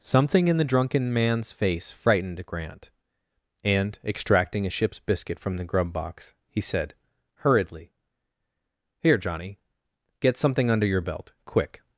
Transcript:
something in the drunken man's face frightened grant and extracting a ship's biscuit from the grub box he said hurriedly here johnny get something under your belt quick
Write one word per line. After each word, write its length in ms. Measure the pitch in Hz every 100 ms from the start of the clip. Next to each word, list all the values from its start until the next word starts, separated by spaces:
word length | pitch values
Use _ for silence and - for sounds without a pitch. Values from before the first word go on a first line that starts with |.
something 440 | - 131 147 185 175
in 100 | 165
the 60 |
drunken 500 | 143 127 131 139 123
man's 380 | 117 117 117 110
face 400 | - 98 85 -
frightened 520 | - 120 101 92 87 87
grant 420 | 85 80 - - _ _ _ _ _ _ _
and 360 | 104 98 98 -
extracting 640 | - - - 95 90 104
a 60 | 95
ship's 280 | - 107 -
biscuit 400 | - 95 - -
from 200 | 101 92
the 80 |
grub 280 | 87 92 87
box 400 | 87 82 - - _ _
he 120 | -
said 340 | - 87 76 - _ _ _ _
hurriedly 480 | 143 120 90 80 - _ _ _ _ _ _ _ _ _ _ _
here 160 | 165 113
johnny 420 | 90 82 92 101 _ _ _ _ _ _
get 160 | 131 123
something 340 | 147 131 123
under 160 | 110 104
your 140 | 95
belt 320 | 87 80 - _
quick 380 | - 110 78 - _